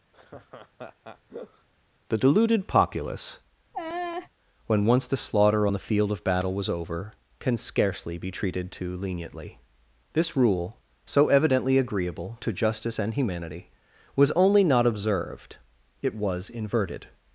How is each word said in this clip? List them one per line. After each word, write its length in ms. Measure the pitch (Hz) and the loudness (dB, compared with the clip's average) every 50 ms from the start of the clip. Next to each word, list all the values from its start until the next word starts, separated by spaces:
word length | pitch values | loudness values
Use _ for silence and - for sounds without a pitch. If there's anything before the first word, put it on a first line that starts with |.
| _ _ _ - - _ - 127 - _ - 120 104 _ _ _ 131 82 _ _ _ 113 - _ _ _ - - - - _ _ _ _ _ _ _ _ _ _ _ _ | _ _ _ -20 -20 _ -20 -20 -20 _ -20 -20 -20 _ _ _ -16 -16 _ _ _ -20 -20 _ _ _ -16 -16 -16 -16 _ _ _ _ _ _ _ _ _ _ _ _
The 80 | 113 | -2
deluded 520 | 107 127 135 156 208 226 220 226 208 185 - | 2 4 4 4 4 4 4 2 0 0 2
populace, 680 | - 107 90 - - 80 73 58 57 - - - - - _ _ _ _ _ _ _ - 330 320 330 349 349 349 339 359 - _ _ _ _ _ _ _ _ | 2 2 2 2 -2 -6 -6 -6 -6 -8 -10 -12 -14 -18 _ _ _ _ _ _ _ -8 -8 -6 -6 -6 -6 -6 -6 -8 -10 _ _ _ _ _ _ _ _
when 220 | - 113 104 101 | -2 0 2 4
once 180 | 107 120 127 - | 2 2 2 0
the 120 | - 139 | -2 -6
slaughter 500 | - - - - 104 104 104 104 107 104 | -4 -4 -2 2 4 4 4 4 4 2
on 80 | 101 | 2
the 60 | 98 104 | 0 -2
field 340 | - - 107 101 104 101 | -2 -2 0 0 2 0
of 100 | 107 101 | -2 -2
battle 320 | _ 92 90 92 92 92 95 | _ 0 0 0 0 0 -2
was 140 | 101 98 98 | -2 -2 -2
over, 460 | 90 85 85 90 85 85 101 107 - _ _ _ _ _ | -4 -4 -4 -6 -6 -6 -6 -8 -14 _ _ _ _ _
can 160 | - 135 120 | -2 -2 -2
scarcely 600 | 113 - - - - 107 98 92 - - 87 87 | 0 -4 -2 0 2 2 2 0 -4 -8 -8 -8
be 140 | 87 95 95 | -6 -6 -8
treated 400 | 92 - - 95 85 92 90 90 | -6 -2 -4 -2 -2 -2 -6 -6
too 260 | - - 92 90 90 | -6 -6 -6 -6 -4
leniently. 600 | 90 98 95 90 85 85 - - 78 78 85 - - _ _ _ _ _ _ _ _ _ _ | -4 -4 -4 -4 -6 -6 -8 -10 -12 -12 -12 -16 -18 _ _ _ _ _ _ _ _ _ _
This 240 | _ 156 170 - - | _ -2 -2 0 2
rule, 420 | 139 127 110 95 90 85 101 - _ _ _ _ _ _ | 2 4 4 4 2 -2 -6 -8 _ _ _ _ _ _
so 240 | - - 143 151 117 | 0 4 4 4 6
evidently 500 | 139 139 151 143 131 131 101 131 131 131 | 6 4 6 4 2 2 2 2 2 2
agreeable 580 | 131 110 110 98 90 87 85 - 85 101 117 - | 2 2 -2 -2 -2 -2 -4 -6 -8 -8 -10 -6
to 120 | - 120 | -6 -6
justice 460 | 98 - 113 107 110 - - 117 - - | -2 0 0 0 0 0 -4 -4 -2 -2
and 160 | 101 107 107 | -2 -2 0
humanity, 560 | 139 135 101 90 85 85 80 - 87 - _ _ _ _ _ _ _ _ _ _ | -2 -2 -2 -2 -4 -6 -8 -10 -12 -12 _ _ _ _ _ _ _ _ _ _
was 160 | - 143 143 | 2 2 4
only 300 | - 170 185 196 202 208 | 4 4 4 6 6 4
not 240 | 196 165 131 120 120 | 4 6 4 4 4
observed: 680 | 120 110 104 101 110 101 90 87 - 67 - - - - - _ _ _ _ _ _ _ _ | 2 2 0 0 0 0 0 -2 -4 -10 -14 -14 -20 -20 -20 _ _ _ _ _ _ _ _
it 140 | - 131 - | -4 -4 -2
was 340 | 110 104 98 90 90 92 - | -2 -2 -2 -2 -2 -6 -6
inverted. 600 | - 117 107 101 123 113 98 78 69 - - - - _ _ _ | -6 -6 -4 -2 0 0 0 -2 -6 -10 -12 -18 -20 _ _ _